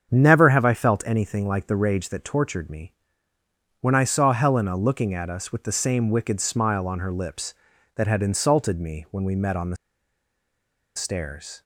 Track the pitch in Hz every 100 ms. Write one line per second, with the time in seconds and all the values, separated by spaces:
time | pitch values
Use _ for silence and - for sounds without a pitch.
0 | _ 123 147 160 160 135 127 113 123 104
1 | 113 113 101 104 101 98 - 101 104 98
2 | - 92 - 143 143 92 76 76 82 _
3 | _ _ _ _ _ _ _ _ 127 135
4 | 127 - 139 120 143 127 98 90 110 135
5 | 110 90 87 90 - 117 - - 131 123
6 | 113 113 - 98 - 117 110 101 92 92
7 | 92 90 87 - - - _ _ _ -
8 | 107 107 101 98 147 151 113 85 82 78
9 | 80 98 95 95 98 90 87 90 _ _
10 | _ _ _ _ _ _ _ _ _ -
11 | - 92 73 73 - -